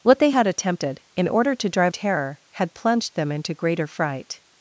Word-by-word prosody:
What 255 +4 +8
they 295 -1 +6
had 250 -6 +4
attempted, 175 -7 -2 0.2
in 180 -1 +2
order 240 +9 +3
to 215 -3 -1
drive 180 -1 +3
terror, 150 -8 -3
had 185 -4 -3
plunged 230 0 0
them 155 -3 -2
into 155 +3 -4
greater 165 0 -1
fright. 145 -4 -5
180 Hz, 195 wpm, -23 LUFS, 155-225 Hz, 0.2 s, What